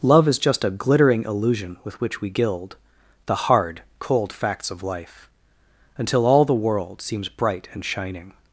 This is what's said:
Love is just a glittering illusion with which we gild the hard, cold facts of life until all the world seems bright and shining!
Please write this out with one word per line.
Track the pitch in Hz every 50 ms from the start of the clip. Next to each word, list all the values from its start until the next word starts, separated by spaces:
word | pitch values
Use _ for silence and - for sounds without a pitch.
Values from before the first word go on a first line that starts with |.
| -
Love | 127 143 165 160
is | 151 127 -
just | - 147 131 - -
a | 101
glittering | 95 101 - 127 143 147 147 135 120 113 110
illusion | 110 104 104 107 120 120 104 98 90 90 - _
with | 104 - -
which | 120 110 - -
we | 107 101
gild | 92 - 120 110 95 87 90 98 - _ _ _ _ _ _ _ _ _ _
the | - 107
hard, | - - - 127 110 90 85 85 85 - _ _ _
cold | - - 135 120 104 92
facts | - - - 107 98 - - -
of | 95 87
life | 92 95 92 87 85 - - - - _ _ _ _ _ _ _ _ _ _ _ _ _ _
until | - 120 - - 127 117
all | 120 135 143 147
the | 139 135
world | 110 107 110 107 101 87 90 95 -
seems | - - 113 104 98
bright | 95 _ - 120 110 95 90 - - -
and | 104 92
shining! | - - 101 95 95 92 87 85 95 - _ _ _